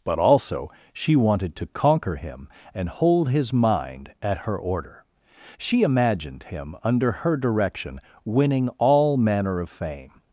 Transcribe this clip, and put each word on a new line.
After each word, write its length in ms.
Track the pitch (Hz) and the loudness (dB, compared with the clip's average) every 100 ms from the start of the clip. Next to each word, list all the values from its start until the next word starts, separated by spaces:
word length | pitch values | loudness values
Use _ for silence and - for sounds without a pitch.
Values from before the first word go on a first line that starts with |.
But 160 | - 82 | -4 0
also 500 | 90 139 - 69 - - _ | 4 4 2 -8 -8 -18 _
she 220 | - - | -6 2
wanted 400 | 151 110 104 92 - | 4 4 2 -2 -6
to 100 | 85 | -10
conquer 480 | - 143 160 95 | 0 2 2 -2
him 340 | 76 73 64 67 - - | -6 -10 -14 -18 -20 -14
and 160 | - 87 | -8 -8
hold 400 | - 165 170 143 | 0 2 2 2
his 240 | 147 120 | -2 0
mind 580 | 123 113 92 65 65 67 - | 2 2 2 -4 -14 -18 -8
at 180 | 104 95 | -6 -4
her 180 | - 98 | -4 -6
order. 480 | 92 92 - - _ _ _ _ - - | -4 -6 -6 -20 _ _ _ _ -20 -14
She 260 | - 247 | -4 0
imagined 640 | 180 127 120 98 78 65 | 2 4 2 0 -6 -14
him 320 | - 82 73 82 | -12 -10 -10 -6
under 260 | 110 123 123 | 0 2 0
her 240 | 104 170 147 | 0 -2 0
direction 640 | 127 107 95 - 73 67 _ - | 0 0 0 -4 -12 -12 _ -14
winning 440 | - 117 143 135 123 - | -2 2 2 2 -2 2
all 380 | 120 143 147 139 | 4 4 4 2
manner 440 | 110 101 98 90 | 2 2 0 -2
of 80 | 85 | -6
fame. 540 | - 85 71 65 _ _ | -8 -10 -10 -16 _ _